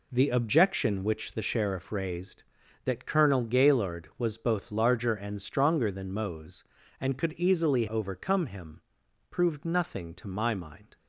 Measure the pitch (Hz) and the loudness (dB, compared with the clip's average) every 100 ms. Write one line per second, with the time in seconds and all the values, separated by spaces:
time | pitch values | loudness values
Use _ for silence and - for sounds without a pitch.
0 | _ 123 139 123 113 147 190 - 117 98 | _ 2 2 2 4 4 4 4 0 0
1 | 98 110 - - - 120 104 92 - 104 | 0 -2 -4 -6 -2 0 0 -2 -4 -4
2 | 95 87 92 - _ _ _ _ - 123 | -2 -4 -8 -14 _ _ _ _ -4 -4
3 | - 151 147 135 113 123 143 135 95 85 | -2 2 4 2 2 4 6 4 0 -4
4 | - - 117 107 120 107 - 107 117 120 | -10 -4 -4 0 0 0 -2 2 2 2
5 | 120 104 104 101 - - 143 165 110 92 | 0 -2 -4 -6 -4 0 2 2 -2 -2
6 | 95 101 107 80 78 - - _ - _ | -6 -4 -4 -6 -12 -16 -18 _ -20 _
7 | 135 135 160 151 180 175 160 131 107 113 | -4 -2 -4 0 0 2 2 2 2 -2
8 | 98 95 - 196 139 95 80 78 _ _ | -2 -6 -2 -2 -2 -6 -12 -16 _ _
9 | _ _ _ - 175 147 165 175 170 98 | _ _ _ 0 0 0 -2 -2 -2 -6
10 | 85 82 101 95 117 101 80 82 - - | -8 -10 -6 -2 0 -2 -6 -14 -20 -20